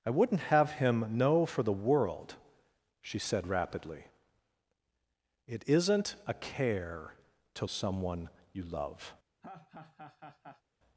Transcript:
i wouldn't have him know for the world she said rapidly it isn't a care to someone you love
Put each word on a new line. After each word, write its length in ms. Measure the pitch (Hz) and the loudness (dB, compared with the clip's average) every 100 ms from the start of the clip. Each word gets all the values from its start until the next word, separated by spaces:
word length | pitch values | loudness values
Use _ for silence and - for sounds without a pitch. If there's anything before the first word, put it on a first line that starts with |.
i 40 | 117 | 0
wouldn't 320 | 135 247 180 | 2 2 2
have 300 | - 151 147 | 4 4 4
him 460 | - 127 117 110 113 | 2 2 2 0 2
know 280 | 131 165 | 4 4
for 180 | 165 - | 2 0
the 100 | 110 | 0
world 640 | 98 107 147 101 76 - - - _ _ _ _ _ | 0 2 2 2 -4 -12 -18 -20 _ _ _ _ _
she 180 | - 107 | -8 -8
said 300 | - 107 87 | -2 -2 0
rapidly 580 | 95 82 - 80 76 - _ _ _ _ _ _ _ _ _ _ _ _ _ - | -2 -2 -6 -10 -14 -16 _ _ _ _ _ _ _ _ _ _ _ _ _ -10
it 180 | 117 - | -8 2
isn't 500 | 156 175 208 202 - - | 2 4 2 0 -8 -8
a 80 | |
care 800 | - - - 127 101 85 85 80 - _ _ _ - | -6 -8 -2 0 0 -4 -10 -12 -18 _ _ _ -8
to 100 | |
someone 640 | 101 - 104 95 92 85 85 - _ | -6 -4 -4 -2 -4 -4 -8 -16 _
you 120 | 98 | -12
love 500 | 85 82 71 - - - _ _ 180 180 _ 175 156 _ 151 _ 151 _ 143 - _ _ _ | -8 -6 -6 -8 -18 -20 _ _ -20 -20 _ -20 -20 _ -20 _ -20 _ -20 -20 _ _ _